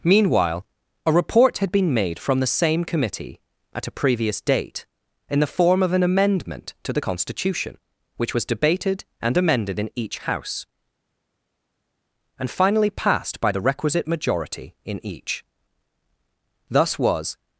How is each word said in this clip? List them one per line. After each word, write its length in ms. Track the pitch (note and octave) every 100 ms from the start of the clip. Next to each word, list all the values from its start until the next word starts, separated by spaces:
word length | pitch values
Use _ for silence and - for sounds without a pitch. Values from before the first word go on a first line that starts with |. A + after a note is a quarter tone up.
Meanwhile, 600 | E3 G#3 G3+ A2 E2+ E2+ - _ _ _
a 60 | -
report 480 | D#3+ E3+ A3+ B3 -
had 120 | F#3+
been 220 | G3+ F#3
made 260 | B2 F#2 E2+
from 200 | - C3
the 80 | C3
same 360 | - D#3+ D#3+
committee, 560 | E3 D#3+ A2+ - C2 - _ _ _
at 140 | - -
a 100 | -
previous 440 | C3+ A#2 A2 -
date, 440 | - B2+ D2+ - - _ _ _ _
in 100 | C#3+
the 140 | D3
form 280 | - F3 F#3
of 120 | F#3
an 100 | F#3
amendment 720 | F3+ F#3 G3+ G3 - C#2 - -
to 100 | -
the 80 | B2
Constitution, 800 | - F2+ - - G3 F3 - - _ _ _ -
which 200 | A#2+
was 100 | A#2+
debated 600 | - A2 D3+ F#3 F#3+ F#3+ - _
and 160 | A#2+ C#3+
amended 420 | F3+ B2+ G2 F#2
in 120 | G#2+
each 240 | - A2 -
House, 480 | - F2+ - - - _ _ _ _ _ _ _ _ _ _ _ _ _ _ _ _ _
and 100 | B2+
finally 400 | - F#3+ G#3+ G#3+
passed 500 | - G#3 B2+ - -
by 120 | G#2+
the 120 | F#2+
requisite 460 | A2 C#3 D3+ E3+ -
majority 680 | E3 - F2+ D#2 - C2+ _
in 200 | - G2+
each. 400 | G#2+ E2 - - _ _ _ _ _ _ _ _ _ _ _ _ _
Thus 300 | B2 B2+ -
was 380 | A#2+ E2 D#2+ - _